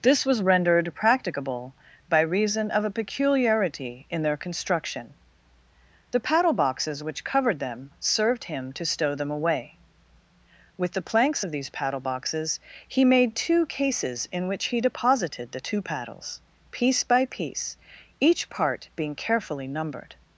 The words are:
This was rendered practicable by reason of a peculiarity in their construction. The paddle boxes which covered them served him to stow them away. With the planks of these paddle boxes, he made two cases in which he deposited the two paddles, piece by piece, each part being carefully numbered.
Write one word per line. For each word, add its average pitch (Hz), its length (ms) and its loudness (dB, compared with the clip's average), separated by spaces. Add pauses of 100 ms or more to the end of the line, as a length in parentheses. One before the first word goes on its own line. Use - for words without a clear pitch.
This 277 220 4
was 262 160 2
rendered 175 540 4
practicable 139 800 0 (340)
by 160 120 6
reason 208 500 0
of 214 120 0
a 208 80 -2
peculiarity 220 1160 0
in 160 140 -2
their 151 120 2
construction. 160 800 -6 (960)
The 247 100 2
paddle 330 340 4
boxes 147 500 0
which 151 200 -6
covered 254 360 0
them 131 400 -6
served 226 460 0
him 135 280 -6
to 170 120 -6
stow 151 280 0
them 143 160 -4
away. 147 480 -2 (1000)
With 180 180 -2
the 185 120 -4
planks 254 400 2
of 180 80 -4
these 143 200 -6
paddle 139 280 -4
boxes, 135 640 -4 (260)
he 262 180 2
made 254 300 6
two 339 320 2
cases 151 640 -2
in 180 160 -2
which 190 200 -4
he 240 140 0
deposited 240 680 0
the 131 100 -6
two 208 220 -2
paddles, 117 600 -8 (280)
piece 254 320 0
by 254 220 4
piece, - 520 -6 (440)
each 320 280 4
part 139 460 -2
being 147 220 -4
carefully 151 500 -2
numbered. 143 480 -6 (220)